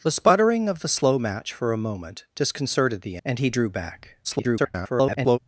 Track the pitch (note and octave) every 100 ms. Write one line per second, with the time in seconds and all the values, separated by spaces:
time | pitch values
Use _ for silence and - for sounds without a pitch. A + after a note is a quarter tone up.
0 | D#3+ - A3+ A3+ A3 A#3 A3 F3 - -
1 | C3 C3+ A2+ G2+ - - A#2+ A2 A2 G2
2 | E2+ - - - C#3+ - C3+ - C3 G#2
3 | G2+ F2+ B2 A#2+ C3 A#2+ A#2 F#2 E2+ -
4 | - _ - - B2 A#2 C3+ F2+ F#2 B2+
5 | C3+ C3+ B2+ A#2+